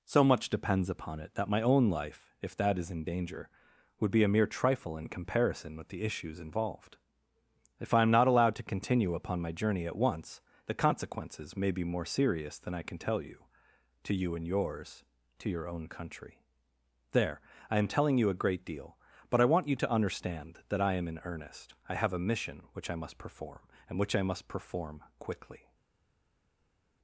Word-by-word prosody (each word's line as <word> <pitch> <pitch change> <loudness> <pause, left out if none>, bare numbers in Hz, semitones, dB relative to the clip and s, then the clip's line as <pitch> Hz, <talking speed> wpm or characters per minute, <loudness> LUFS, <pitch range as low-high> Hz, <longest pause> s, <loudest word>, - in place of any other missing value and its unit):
So 145 - +6
much 130 -2 +5
depends 95 -2 +1
upon 80 -4 -6
it 75 - -13
that - - -2
my 105 +1 +2
own 125 0 +6
life, 75 -5 -5
if - - -7
that 100 -1 +2
is 90 +1 -4
in 80 -3 -6
danger, 85 +1 -5 0.5
would 105 - +1
be 110 +1 +6
a 105 - +5
mere 105 +1 +5
trifle 125 -11 0
in 80 - -9
comparison 90 -4 -1
with 80 - -13
the - - -8
issues 85 -7 -4
involved. 95 +5 -5 0.8
If - - -7
I 115 - +8
am 115 0 +6
not 120 +2 +8
allowed 120 -3 +7
to - - -8
continue 105 -2 +1
upon 90 +1 -4
my 85 -1 -3
journey 95 0 -1
at 85 - -6
once, - - -1 0.2
the - - -4
consequences 75 +5 -2
may 100 0 +1
be 90 -1 -3
more 85 0 -3
serious 80 - 0
than 90 - -8
I 85 -2 -5
can - - -9
tell - - -1
you, - - -16 0.6
to - - -1
you 90 -3 -1
and 85 0 -6
yours, 100 +3 -3 0.4
to - - -4
your 85 -1 -4
own 85 -2 -7
country. 85 0 -13 0.7
There! - - +2 0.3
I 105 - +3
am 105 -1 +4
telling 145 +1 +3
you 110 -4 +5
a 95 - -1
great 90 0 -1
deal, - - -10 0.3
but 120 0 +5
I - - +9
want 160 +4 +5
you 140 - +2
to - - -1
understand 90 -7 -1
that 100 -1 0
I 100 -1 +3
am 90 -2 -2
in 80 -1 -7
earnest. 80 -3 -10 0.2
I - - -3
have - - +1
a 90 - -2
mission 105 +5 -2
which - - -8
I 85 - -2
must 80 -2 -9
perform, - - -13 0.2
and 90 - -5
which 100 0 +1
I 105 - +3
must 95 -1 -3
perform 75 -3 -7 0.2
quickly." - - -11
95 Hz, 195 wpm, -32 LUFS, 85-110 Hz, 0.8 s, I